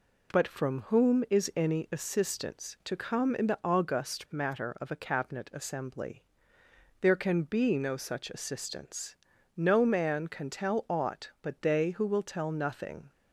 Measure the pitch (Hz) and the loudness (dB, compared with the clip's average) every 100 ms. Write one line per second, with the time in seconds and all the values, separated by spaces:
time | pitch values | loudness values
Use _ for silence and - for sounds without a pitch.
0 | _ _ _ 185 175 - 143 131 - 220 | _ _ _ 0 0 -2 -2 -2 2 4
1 | 247 247 233 202 190 - 160 160 - 156 | 6 4 4 2 2 0 2 0 -2 -8
2 | - 214 185 - - - - - - 180 | -2 -2 -2 -4 -8 -8 -14 -12 -8 -8
3 | - 233 262 240 214 - 175 180 170 131 | -2 0 0 2 0 0 2 2 2 -2
4 | - - - 151 139 135 120 - 131 151 | -2 -10 -8 -4 -2 -2 -6 -6 -8 -8
5 | - 135 123 131 - 143 - 139 131 - | -2 -2 -2 -8 -8 -10 -8 -6 -8 -6
6 | 65 - _ _ _ _ _ - _ _ | -8 -8 _ _ _ _ _ -20 _ _
7 | 190 185 196 175 156 220 254 147 135 135 | 4 4 4 0 2 2 4 2 0 -4
8 | - 120 - - - 131 - - - - | -4 -6 -6 -10 -8 -8 -8 -10 -10 -10
9 | - - _ _ _ - 170 214 233 196 | -10 -14 _ _ _ 0 4 6 6 4
10 | 160 151 165 - 139 - 190 220 - 170 | 2 0 -4 -6 -8 -4 -2 -2 0 0
11 | 131 - - _ 151 131 156 156 165 180 | 0 -4 -16 _ -10 -2 2 4 2 0
12 | 214 208 202 180 156 156 143 - - - | 0 0 -2 -4 -2 0 -2 -4 -10 -10
13 | 139 _ _ | -16 _ _